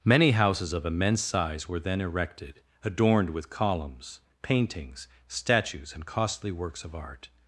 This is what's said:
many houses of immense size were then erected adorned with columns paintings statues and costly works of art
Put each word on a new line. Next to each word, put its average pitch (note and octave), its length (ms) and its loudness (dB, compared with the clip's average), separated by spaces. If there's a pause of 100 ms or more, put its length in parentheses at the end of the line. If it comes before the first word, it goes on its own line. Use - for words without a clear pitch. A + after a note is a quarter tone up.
many C#3+ 280 6
houses G2 420 2
of E2+ 100 -2
immense F#2 380 2
size D#2 480 -4
were F2 100 -4
then F#2+ 220 -2
erected E2+ 600 -6 (220)
adorned G#2+ 460 4
with D#2+ 220 -6
columns D#2+ 680 -4 (220)
paintings E2+ 680 -2 (200)
statues - 680 0
and D#2 140 -10
costly G#2+ 480 -4
works E2+ 320 -8
of D#2 100 -12
art D2 340 -14 (180)